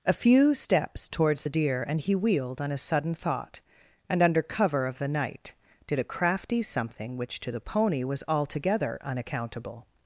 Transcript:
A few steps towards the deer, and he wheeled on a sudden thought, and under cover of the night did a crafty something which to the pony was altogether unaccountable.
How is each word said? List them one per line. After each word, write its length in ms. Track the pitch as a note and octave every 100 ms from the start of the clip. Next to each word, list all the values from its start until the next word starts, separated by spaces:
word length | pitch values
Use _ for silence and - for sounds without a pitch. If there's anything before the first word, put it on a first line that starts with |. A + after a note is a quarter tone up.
A 80 | -
few 420 | F3 A#3+ B3+ D4
steps 520 | C#4 - E3+ - - -
towards 380 | - D#3 D3
the 80 | D3
deer, 340 | D#3+ D3+ B2+ A#2+
and 120 | D#3
he 160 | F#3+
wheeled 460 | G3 A3 E3+ B2+ B2+
on 100 | C#3+
a 60 | C#3
sudden 380 | - D3+ D#3
thought, 460 | E3 - B2+ - - _ _ _ _ _
and 120 | F3
under 220 | E3+ D#3+
cover 420 | - - G3 C#3+
of 140 | C3 B2+
the 80 | C#3
night 460 | D3 B2+ - - _ _ _ -
did 120 | C3+
a 40 |
crafty 580 | - - F3 F#3+ - A#3+
something 560 | A3 - A#2 - A#2 B2+
which 220 | B2 -
to 100 | -
the 100 | A#2
pony 420 | - G#3+ A3 C#3+
was 200 | B2+ C#3 -
altogether 720 | D3+ D3 D3 F3+ G#3 B2+ -
unaccountable. 840 | C#3 B2+ - B2+ A#2 A#2+ A2 A2+ - _